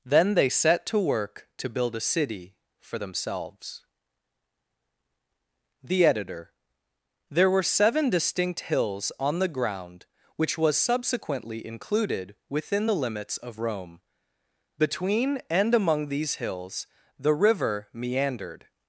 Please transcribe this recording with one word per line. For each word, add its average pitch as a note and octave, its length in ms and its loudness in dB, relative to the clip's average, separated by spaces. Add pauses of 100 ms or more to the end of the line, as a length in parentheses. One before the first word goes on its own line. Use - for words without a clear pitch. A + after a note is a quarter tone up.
Then E3 280 6
they D#3 160 4
set - 380 2
to A3 120 0
work B2 480 -2 (100)
to B2+ 120 -6
build A#2+ 260 -2
a A2+ 60 -4
city G#2+ 540 -2 (240)
for - 180 -10
themselves. F#2+ 880 -6 (2000)
The F3 220 4
Editor F#2 480 0 (760)
There F3+ 200 4
were F#3+ 140 2
seven A#3 460 2
distinct F3+ 520 -2
hills A2 580 -2
on D3 200 0
the F#3 100 0
ground G2 560 -6 (300)
which D#3 220 -2
was D#3 200 2
subsequently D3+ 880 -4
included A2+ 680 -2 (140)
within G3+ 400 -2
the A3 100 2
limits A2+ 440 -4
of A2+ 220 -10
Rome. F#2+ 420 -6 (760)
Between G#3 600 0 (100)
and G3+ 240 2
among D#3+ 360 2
these D3 280 -4
hills F#2+ 500 -6 (300)
the D3 180 2
river D3 580 2
meandered B2 720 -4 (220)